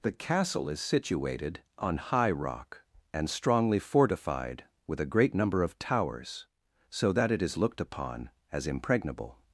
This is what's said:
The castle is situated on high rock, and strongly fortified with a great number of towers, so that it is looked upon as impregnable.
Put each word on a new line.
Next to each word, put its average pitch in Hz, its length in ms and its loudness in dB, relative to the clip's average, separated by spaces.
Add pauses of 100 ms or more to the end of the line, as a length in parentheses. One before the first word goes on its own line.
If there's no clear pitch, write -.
The 113 80 0
castle - 560 -2
is 76 120 -4
situated 73 800 -2 (160)
on 87 200 0
high 120 340 2
rock, 64 500 -6 (320)
and 78 160 0
strongly 113 480 2
fortified 73 840 0 (240)
with 78 140 -4
a 76 40 0
great 110 300 4
number 95 260 2
of 85 160 0
towers, 73 720 -4 (420)
so 101 240 2
that 113 180 2
it 110 100 2
is 85 160 0
looked 104 220 0
upon 60 500 -6 (220)
as 71 160 -4
impregnable. 67 680 -2 (160)